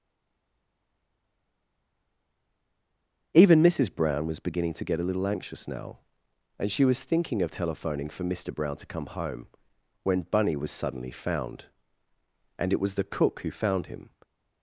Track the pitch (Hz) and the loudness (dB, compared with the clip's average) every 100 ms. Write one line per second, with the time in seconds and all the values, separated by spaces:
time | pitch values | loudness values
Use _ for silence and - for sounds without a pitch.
0 | _ _ _ _ _ _ _ _ _ _ | _ _ _ _ _ _ _ _ _ _
1 | _ _ _ _ _ _ _ _ _ _ | _ _ _ _ _ _ _ _ _ _
2 | _ _ _ _ _ _ _ _ _ _ | _ _ _ _ _ _ _ _ _ _
3 | _ _ _ 156 190 160 170 175 117 - | _ _ _ 8 10 10 8 4 -2 0
4 | 78 73 78 80 90 85 85 82 85 82 | 0 0 -2 -2 -2 0 -2 -2 -4 -2
5 | 90 92 98 101 - - - 64 52 - | -2 -2 -2 -4 -8 -12 -8 -8 -10 -14
6 | _ _ _ _ _ _ 104 - 131 127 | _ _ _ _ _ _ -4 2 2 2
7 | - 165 165 113 85 - 82 76 82 73 | 0 -2 0 -2 -2 -2 -4 -2 -4 -4
8 | 73 - 87 90 - 76 73 71 - 80 | -6 -6 -4 -4 -6 -4 -4 -6 -8 -8
9 | 71 92 82 60 57 _ _ _ _ _ | -8 -6 -6 -6 -12 _ _ _ _ _
10 | 95 92 85 107 101 73 76 - 71 64 | 0 0 2 2 2 0 -2 -2 -4 -4
11 | 64 - 92 80 62 57 - _ _ _ | -10 -8 -4 -2 -4 -10 -18 _ _ _
12 | _ _ _ _ _ - 90 92 98 95 | _ _ _ _ _ -4 0 0 0 -2
13 | - - 156 - 85 - 107 95 - 50 | -4 0 0 0 -8 -2 -2 -2 -4 -12
14 | 90 _ _ _ _ _ | -14 _ _ _ _ _